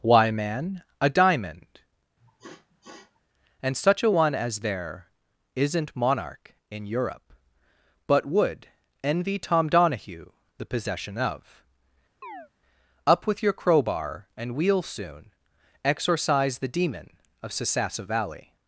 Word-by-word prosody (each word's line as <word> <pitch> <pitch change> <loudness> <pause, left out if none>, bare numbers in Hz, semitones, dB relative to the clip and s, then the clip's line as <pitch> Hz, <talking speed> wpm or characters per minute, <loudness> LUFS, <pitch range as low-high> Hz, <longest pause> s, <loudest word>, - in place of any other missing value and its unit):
“Why, 115 -1 +7
man, 110 - -4 0.2
a 140 - +5
diamond, 160 - +2 1.8
and 130 0 -1
such 200 +2 +4
a 225 - +5
one 160 -6 +4
as 120 -3 -3
there 95 -4 -6 0.5
isn't 150 +3 -1
monarch 125 +2 -2 0.2
in 105 0 -10
Europe 120 +4 -4 0.8
but - - +4
would - - 0 0.4
envy 180 +7 -1
Tom 165 -4 +1
Donahue 125 - +2 0.3
the - - -9
possession 105 +2 -5
of. 130 0 -5 1.4
Up - - +6
with 210 -1 -1
your 205 -2 +3
crowbar, 165 -7 +1
and 120 +1 -7
we'll 185 +5 +2
soon - - -11 0.5
exorcise 140 -2 +1
the 130 - -3
demon 170 +1 -3 0.3
of - - -10
Sasassa - - -2
Valley! - - -5
140 Hz, 110 wpm, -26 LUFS, 115-175 Hz, 1.8 s, Why